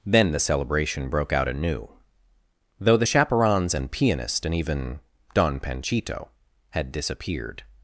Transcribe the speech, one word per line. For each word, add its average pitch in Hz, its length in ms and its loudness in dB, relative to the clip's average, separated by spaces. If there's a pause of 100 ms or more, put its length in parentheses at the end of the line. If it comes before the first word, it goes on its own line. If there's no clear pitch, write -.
Then 101 260 4
the 76 80 0
celebration 71 680 -2
broke 73 240 -2
out 67 160 2
anew, 67 420 -4 (880)
though 113 180 6
the 113 80 2
chaperons 110 720 2
and 67 160 -4
pianist, 78 540 -2
and 80 100 0
even" 69 460 -4 (340)
Don 76 260 2
Panchito,'' - 680 -6 (420)
had 71 200 -4
disappeared. 73 720 -6 (200)